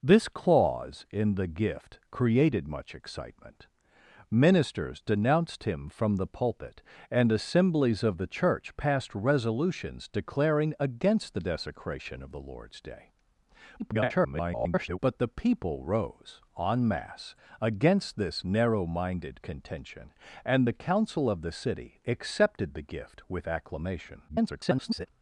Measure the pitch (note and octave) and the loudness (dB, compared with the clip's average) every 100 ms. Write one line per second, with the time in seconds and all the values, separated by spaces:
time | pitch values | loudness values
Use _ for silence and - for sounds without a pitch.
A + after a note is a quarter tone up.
0 | C3+ G#3+ - - - D3+ E2+ A#1+ B1+ - | 8 6 6 -4 4 6 6 2 -8 -14
1 | - G2 G#2+ G2 F#2 D#2+ G#2+ C#2+ - - | -8 0 2 2 -2 0 -2 -2 -12 -20
2 | _ - A#2+ A#2 D#3 A2 D2 C#2+ - C2 | _ 0 2 4 4 2 -4 -8 -10 -16
3 | - - B1 - A#1 _ - _ _ _ | -12 -10 -12 -14 -20 _ -20 _ _ _
4 | - - - A2 D3+ F#3 C#3+ - C#2 - | -20 -20 0 4 6 6 4 -4 -8 -8
5 | - G#2 A#2 D#3+ E3+ - A2+ D#2 D2 - | -2 2 4 2 0 -6 -4 -4 -8 -2
6 | G#2+ G2 F#2 - B2 - - - - - | 0 0 -2 -2 -2 -2 -12 -14 -20 -20
7 | - A#2+ A#2+ G#2+ - E3+ F#3+ D#3+ B2+ G#2+ | -2 2 4 2 2 2 4 4 2 2
8 | A2+ F2 F#2 - F#3 B2 - - C#3+ C#3 | 0 0 -6 0 0 0 -6 -4 0 0
9 | - G2+ A#2 C#3+ A2+ A2+ F3 - D2 B1 | -2 -2 2 2 2 0 -2 -2 -8 -10
10 | - G#2 - - D#3 D3+ D#3 D3 C#3+ A#2 | -6 -6 -4 0 2 2 0 0 -4 0
11 | F#3 A3 - G2+ F2+ D#2+ - - - - | 2 2 0 -4 -2 -4 -6 -8 -8 -8
12 | - C2 C2+ C#2+ C2+ B1 A1+ - - - | -8 -12 -10 -12 -12 -14 -16 -16 -14 -14
13 | - _ _ _ _ - - - - A2 | -18 _ _ _ _ -20 -20 -14 -4 0
14 | B2 F3+ D3+ D2 E2+ F2 - E3+ - F2+ | 0 2 0 0 -2 -2 0 -2 -2 0
15 | C3 - A#2+ - A#3+ B3 F2+ C#2 C2+ A2 | 0 0 -4 0 -2 0 -2 -4 -2 0
16 | F#2+ - - - _ - F2+ B2 A#2+ D#2+ | -2 -8 -20 -20 _ -4 0 2 2 0
17 | - - - - - - A2+ G2+ D#3 G3+ | -6 -16 -18 -20 -20 -4 -4 2 4 4
18 | - - F#2 - F#2 G#2 A#2 A2 E2+ E2+ | -2 -4 -4 -2 -2 2 2 2 0 -2
19 | F2+ F2+ D2+ C2 - D#2 - D#2+ - - | -2 -4 -6 -12 -12 -12 -10 -12 -12 -18
20 | - _ - - - C3 A#2+ A2 - G3 | -20 _ -20 -12 0 2 2 0 0 0
21 | A3 - C3 F#2 E2 - B2+ G2+ A#2+ _ | 0 0 0 0 -4 -4 -4 -4 -10 _
22 | - - - - G#3 - F2+ - - E2 | -4 -4 -4 2 2 2 -6 -6 -8 -10
23 | - - - F2+ E2 D#2+ - E2 E2+ F2+ | -10 -18 -8 -6 -2 -4 -4 -6 -4 -6
24 | - - _ D#2 A3+ - - C3 - - | -10 -20 _ -2 -2 -2 0 0 -2 -8
25 | - _ | -8 _